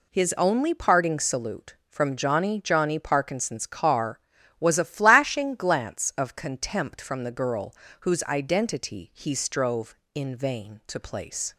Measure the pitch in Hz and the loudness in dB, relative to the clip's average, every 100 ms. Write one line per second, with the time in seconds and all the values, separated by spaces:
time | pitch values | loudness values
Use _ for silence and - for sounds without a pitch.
0 | _ - 180 - 180 233 311 330 - 180 | _ 0 0 2 2 2 0 0 4 4
1 | 170 151 - 131 113 101 - _ _ - | 4 -2 -2 -2 -4 -8 -14 _ _ -2
2 | 143 131 139 151 196 214 - 160 151 156 | -2 0 0 2 0 -4 0 2 2 -2
3 | - 143 - 131 - 113 - - 160 123 | 2 0 2 -8 -8 -8 -12 0 2 2
4 | 113 120 _ _ _ _ 165 165 165 - | 0 -6 _ _ _ _ 2 2 -2 4
5 | 214 247 294 - 277 254 180 156 110 - | 8 8 6 -2 -4 -2 2 2 0 -6
6 | - - 131 - 160 131 - 202 135 - | -6 -2 -4 -4 -8 -6 -4 -4 -4 -8
7 | - 131 120 120 127 113 95 - - - | -8 -6 -6 -4 -2 -2 -6 -14 -20 -6
8 | 185 175 - 143 139 180 226 143 - 98 | -2 -2 0 -4 0 0 0 -4 -8 -12
9 | 85 - 156 131 - 147 127 120 110 _ | -14 -10 -6 -4 -4 -2 0 -2 -6 _
10 | _ 147 135 123 135 120 101 104 - 123 | _ -8 -8 -4 -6 -6 -10 -18 -12 -12
11 | - 107 82 - - | -8 -10 -8 -8 -8